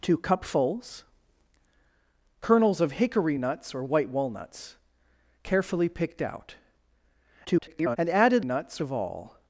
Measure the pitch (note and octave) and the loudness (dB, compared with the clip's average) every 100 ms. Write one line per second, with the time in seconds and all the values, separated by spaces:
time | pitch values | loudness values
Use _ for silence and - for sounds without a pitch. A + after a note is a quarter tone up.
0 | - E3 - F#3 - D#3 C3 A3+ - - | 2 0 2 -2 0 0 0 -2 -10 -18
1 | _ _ _ _ _ _ _ _ _ _ | _ _ _ _ _ _ _ _ _ _
2 | _ _ _ _ - A3+ A3 F3 D#3+ C#3 | _ _ _ _ 4 6 6 4 0 2
3 | A#3+ A3+ D#3+ C#3+ B2 D#3 - C3 C3 D#3 | 0 2 0 0 -2 -4 -8 -8 0 0
4 | C3 C3 C3+ G2 F2 - - - _ _ | 0 -2 -4 -6 -12 -16 -18 -20 _ _
5 | _ _ _ _ - F#3+ F#3 F3 F3 E3+ | _ _ _ _ 0 0 0 0 -2 0
6 | E3 - C3+ - - - _ _ _ _ | -6 -4 -8 -8 -18 -20 _ _ _ _
7 | _ _ _ _ - F3 - - E3 A#2+ | _ _ _ _ -2 -2 -2 -4 -2 0
8 | E3+ F#3 A#3 B3 B2+ B2+ E3 - C#3+ C3 | 0 4 4 4 2 -4 -4 -8 -4 -2
9 | F2+ E2+ A2 _ | -4 -6 -14 _